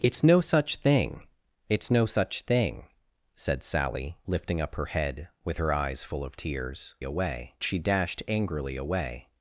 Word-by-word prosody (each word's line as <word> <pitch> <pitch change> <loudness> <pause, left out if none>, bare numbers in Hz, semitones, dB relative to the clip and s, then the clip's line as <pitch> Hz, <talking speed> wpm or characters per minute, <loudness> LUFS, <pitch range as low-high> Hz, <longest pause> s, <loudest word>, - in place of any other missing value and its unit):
"It's 125 +2 +5
no 170 +3 +9
such 150 -3 +4
thing! 140 -1 +2 0.4
it's 105 +3 +2
no 120 -2 +5
such - - 0
thing!" 120 -3 0 0.5
said - - 0
Sally, 70 +6 +1
lifting 90 -2 -2
up 75 -1 -5
her - - -3
head, 70 -4 -3 0.2
with - - -5
her 80 -2 +1
eyes 70 -2 -2
full 70 - -6
of 65 - -11
tears, 65 -4 -6
away 70 -4 -4
she 95 - +1
dashed 95 0 0
angrily 75 -11 -2
away. 70 -4 -4
85 Hz, 160 wpm, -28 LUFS, 70-110 Hz, 0.5 s, no